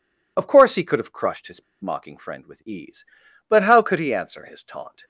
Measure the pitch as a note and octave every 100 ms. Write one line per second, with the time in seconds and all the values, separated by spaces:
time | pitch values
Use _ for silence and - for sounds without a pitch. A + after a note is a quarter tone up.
0 | _ _ _ - - C#4 B3+ - D#3+ C3
1 | - - G2 - - - _ _ F#2+ D2
2 | D#2 C#2+ - C#2 C2 C#2+ - F#2+ C#2 -
3 | - _ _ _ _ G#3+ G3 A#3 A3 F3
4 | D3+ G2+ E2 D#2 - D2+ - - - -